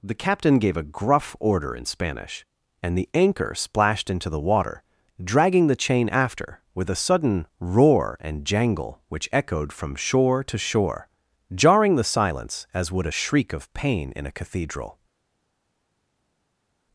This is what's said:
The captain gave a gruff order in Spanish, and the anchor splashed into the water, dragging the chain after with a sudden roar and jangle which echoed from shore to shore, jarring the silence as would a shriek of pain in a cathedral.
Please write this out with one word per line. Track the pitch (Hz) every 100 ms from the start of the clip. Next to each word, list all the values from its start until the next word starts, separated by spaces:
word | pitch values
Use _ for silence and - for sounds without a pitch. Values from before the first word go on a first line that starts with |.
The | 101
captain | 113 185 202 160 135
gave | 104 80
a |
gruff | 76 - 107 143 - -
order | 110 95 69
in | 60
Spanish, | 62 - 85 62 50 - _ _ _ _
and | 87 87
the | -
anchor | - 190 - -
splashed | - - 107 104 107 -
into | 92 87
the | 78
water, | 80 104 - - _ _ _ -
dragging | 90 123 180 185 160
the |
chain | 127 - 123 113
after | 127 131 - - - _
with | 92 92
a |
sudden | 92 - 180 143 95 85 _
roar | 87 101 151 120 55 -
and | 78 76
jangle | 71 104 120 85 58 - _
which | 78 -
echoed | 135 - 78 73
from | - 71
shore | 69 - 131 131 127
to | 131 107
shore, | - 113 90 50 - _ _ _ _
jarring | 90 151 208 208 156
the |
silence | 110 123 120 69 57 - -
as | 90 87
would | 92
a | 80
shriek | - - 147 -
of | 78 -
pain | - 143 101 69 -
in | 71
a |
cathedral. | - - 92 78 69 53 - _ _ _ _ _ _ _ _ _ _ _ _ _ _ _ _ _ _ _